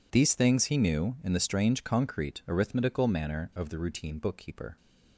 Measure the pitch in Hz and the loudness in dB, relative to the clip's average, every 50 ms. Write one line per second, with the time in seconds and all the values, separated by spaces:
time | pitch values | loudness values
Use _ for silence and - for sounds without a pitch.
0 | _ _ - 120 143 - - - 127 123 127 131 - - 147 143 110 87 78 76 | _ _ 4 4 4 4 2 4 4 4 4 4 2 0 2 2 4 4 2 2
1 | 85 113 127 143 - 95 90 90 - - - 98 104 113 127 135 - - 117 117 | 0 -2 -4 -4 -2 0 0 0 0 0 0 2 2 2 2 0 -2 0 0 0
2 | 135 127 - - 76 71 - - _ - 90 90 104 - - 123 120 127 - - | 0 -2 -4 -4 -6 -6 -6 -10 _ -2 0 0 0 0 -2 -2 -2 0 0 0
3 | 127 120 95 78 76 76 76 78 85 - _ 90 85 73 82 78 85 87 78 - | 0 2 2 0 -2 -2 -4 -4 -6 -8 _ -8 -6 -6 -4 -4 -4 -4 -6 -6
4 | - 78 78 78 - 101 90 - - - - - - 60 80 _ _ _ _ _ | -8 -8 -8 -4 -4 -6 -6 -6 -14 -16 -12 -12 -12 -12 -12 _ _ _ _ _
5 | _ _ _ | _ _ _